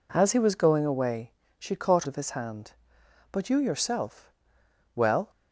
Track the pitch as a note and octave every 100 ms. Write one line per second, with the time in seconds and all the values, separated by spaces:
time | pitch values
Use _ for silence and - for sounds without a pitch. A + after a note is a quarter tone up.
0 | _ D#3+ G3+ B3 A3 F#3+ D#3+ D#3 D3+ C3
1 | B2 A2+ A#2+ _ _ _ - G3 - F3
2 | C#3+ C3 C#3+ C3+ A#2 G#2+ G#2+ _ _ _
3 | _ _ _ G3 F#3+ C4+ C4 C#3+ - A#3
4 | G#2+ - _ _ _ _ _ _ _ -
5 | A2 B2+ G#3 _ _